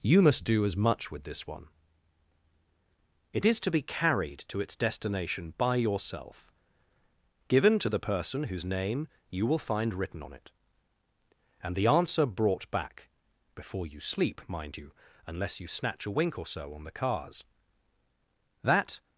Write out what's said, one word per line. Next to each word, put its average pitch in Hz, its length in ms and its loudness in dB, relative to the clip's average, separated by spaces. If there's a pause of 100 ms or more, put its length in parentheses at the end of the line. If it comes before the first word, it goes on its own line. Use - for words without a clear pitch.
You 175 220 6
must 151 200 4
do 107 220 4
as 95 100 0
much 107 360 2
with 73 140 -8
this 76 200 -8
one. - 220 -12 (1700)
It - 120 0
is 226 160 6
to 170 100 0
be 156 120 2
carried 98 640 0
to 101 120 -4
its - 160 -4
destination 95 840 -2
by 123 180 2
yourself, 101 760 -4 (960)
given 175 320 6
to - 100 0
the 101 100 0
person 107 460 -2
whose 90 200 -4
name 95 420 -2 (220)
you 92 160 0
will 147 140 0
find 110 340 -2
written 90 300 -6
on 73 120 -12
it, - 180 -20 (1080)
and 90 140 -4
the 98 120 4
answer 160 380 4
brought 104 460 0
back - 380 -6 (460)
before - 300 -6
you 73 140 -12
sleep, - 480 -2
mind 78 300 -6
you, 71 160 -14 (340)
unless 87 320 -4
you 87 80 -10
snatch - 380 -6
a 104 60 -4
wink 156 280 0
or 82 80 -6
so 73 260 -6
on 76 120 -12
the 92 400 -2
cars. - 180 -10 (1200)
That 170 380 2 (160)